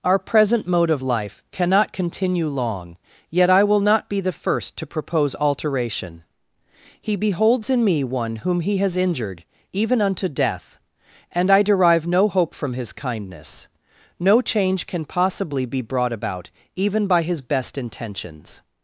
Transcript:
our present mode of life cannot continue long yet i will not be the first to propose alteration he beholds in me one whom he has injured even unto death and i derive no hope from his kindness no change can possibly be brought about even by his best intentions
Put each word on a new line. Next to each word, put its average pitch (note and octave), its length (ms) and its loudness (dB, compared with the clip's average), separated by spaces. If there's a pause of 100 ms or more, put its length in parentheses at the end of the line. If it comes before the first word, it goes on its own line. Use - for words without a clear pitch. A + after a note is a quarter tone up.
our F#3 140 2
present G#3+ 480 2
mode F3 240 2
of C#3 140 0
life A#2 500 -2
cannot F#3 420 2
continue F3+ 560 -2
long G#2 480 -4 (360)
yet F3 180 4
i F#3+ 140 6
will G#3 160 4
not G#3 280 2
be G3+ 120 -2
the F3+ 120 -2
first - 460 -4
to D3+ 80 -6
propose D3 500 -2
alteration B2 880 -2 (760)
he G#3+ 140 -2
beholds G#3+ 520 2
in B3 160 2
me D#3+ 200 2
one A#2 340 -2
whom F3 220 0
he G3 180 0
has F#3 180 0
injured C3 480 -2 (280)
even A3 280 0
unto G3 280 0
death B2 500 -4 (540)
and F3+ 180 0
i G3 140 6
derive F3 420 4
no F3+ 220 2
hope F#3 280 0
from C3 200 -4
his A#2+ 180 -6
kindness G2 760 -8 (500)
no G3+ 220 4
change F#3+ 440 0
can D#3+ 200 -4
possibly F3 600 -2
be B2+ 160 -2
brought B2 300 -2
about G2+ 400 -6 (240)
even G3+ 320 0
by E3+ 160 2
his D#3+ 180 -2
best C3 360 -4
intentions G2 840 -8 (240)